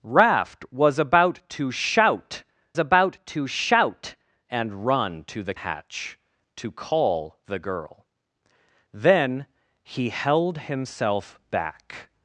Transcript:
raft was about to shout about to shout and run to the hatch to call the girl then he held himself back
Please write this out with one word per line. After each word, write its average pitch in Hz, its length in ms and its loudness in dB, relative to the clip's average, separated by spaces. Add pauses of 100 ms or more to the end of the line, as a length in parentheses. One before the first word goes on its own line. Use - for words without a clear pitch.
raft 135 680 2
was 135 260 4
about 170 520 2
to 135 220 -4
shout - 720 0 (340)
about 180 500 2
to 143 200 -4
shout - 680 0 (340)
and 110 360 -4
run 104 400 0
to - 180 -10
the 95 120 -6
hatch - 640 -10 (380)
to 113 140 -8
call 95 760 -2
the 98 120 -6
girl 90 480 -8 (840)
then 135 540 2 (360)
he 123 280 -4
held 160 480 0
himself 127 800 -4 (120)
back - 600 -8 (140)